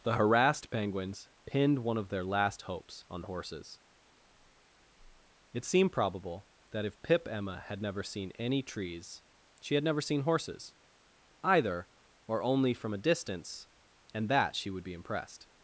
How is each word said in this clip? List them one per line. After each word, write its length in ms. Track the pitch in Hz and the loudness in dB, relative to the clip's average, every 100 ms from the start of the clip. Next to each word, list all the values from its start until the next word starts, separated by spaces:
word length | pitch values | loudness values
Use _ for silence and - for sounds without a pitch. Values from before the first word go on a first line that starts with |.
The 120 | 117 | 0
harassed 560 | 113 107 117 135 151 - | 4 6 8 6 2 -4
Penguins 580 | 117 104 95 95 101 - _ | -2 0 -2 -4 -8 -16 _
pinned 340 | - 135 143 139 | -2 4 4 4
one 180 | 117 110 | 2 -2
of 120 | 98 | -2
their 140 | 98 | -2
last 400 | 92 101 101 - | 0 2 2 0
hopes 420 | - 90 - - - | -8 -8 -8 -18 -12
on 140 | 90 | -10
horses. 560 | 92 90 - 78 - - _ _ _ _ _ _ - _ _ _ _ _ - - _ _ _ | -6 -8 -6 -10 -12 -20 _ _ _ _ _ _ -20 _ _ _ _ _ -20 -20 _ _ _
It 100 | 120 | -8
seemed 280 | - 180 190 | 2 4 4
probable 560 | - 101 92 90 87 - _ _ | 4 0 0 -8 -10 -12 _ _
that 140 | 110 | -4
if 160 | 104 - | -4 -6
Pip 240 | - 165 - | 2 2 2
Emma 340 | 110 98 90 - | -6 -6 -8 -8
had 140 | 101 | -6
never 200 | 107 98 | -4 -4
seen 300 | - 104 95 - | -6 -6 -8 -6
any 240 | 120 135 | -2 -2
trees, 580 | 127 - 90 85 - - _ _ _ _ | -2 -6 -6 -6 -12 -18 _ _ _ _
she 160 | - | -2
had 80 | 143 | 0
never 180 | 151 151 | 2 0
seen 200 | - 147 | 0 0
horses, 520 | 139 165 - - - _ _ _ _ _ _ _ | 2 0 0 -10 -14 _ _ _ _ _ _ _
either 440 | 185 185 110 87 - _ _ _ - | 4 4 4 -2 -6 _ _ _ -4
or 140 | 110 | 0
only 320 | 113 135 131 | 2 4 4
from 200 | 120 110 | 2 -2
a 100 | 101 | 0
distance 640 | 139 165 - 90 - - - _ _ _ - | 2 0 -2 -8 -8 -14 -16 _ _ _ -10
and 140 | 110 110 | -4 2
that 280 | 135 87 | 2 2
she 140 | - 101 | -2 -6
would 140 | 92 | -6
be 120 | 90 | -8
impressed. 520 | 85 - 101 - - - _ | -12 -6 -6 -6 -16 -20 _